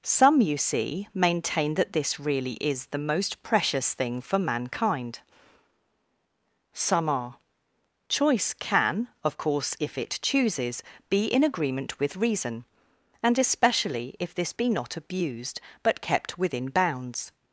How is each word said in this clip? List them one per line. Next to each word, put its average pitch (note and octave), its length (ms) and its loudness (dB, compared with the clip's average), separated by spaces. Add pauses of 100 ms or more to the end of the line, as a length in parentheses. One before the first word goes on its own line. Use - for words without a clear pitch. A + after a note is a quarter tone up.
Some, C#4 380 6
you D3+ 160 4
see, C3 560 -2
maintain E3+ 640 2
that - 180 0
this - 260 -2
really C3+ 340 -2
is C3+ 340 -4
the - 100 -6
most D3+ 460 -2
precious - 500 0
thing B2 280 -2
for - 180 -2
mankind; B2 800 -2 (1500)
some E3+ 340 0
are B2+ 300 -2 (720)
choice C#4+ 440 2
can, E3+ 540 0 (160)
of - 140 0
course, C#3+ 420 -2
if - 180 -4
it - 240 -6
chooses, F3 600 0 (260)
be G3+ 160 2
in C3+ 180 4
agreement D3 560 -2
with C#3+ 180 0
reason; F#3 480 -2 (580)
and A#3+ 160 4
especially E3 800 0
if - 160 -6
this F3 180 -2
be B3 180 -2
not D#3+ 280 -2
abused D3 640 -6 (220)
but - 180 0
kept - 360 -2
within C3+ 320 -2
bounds. C3 600 -2 (220)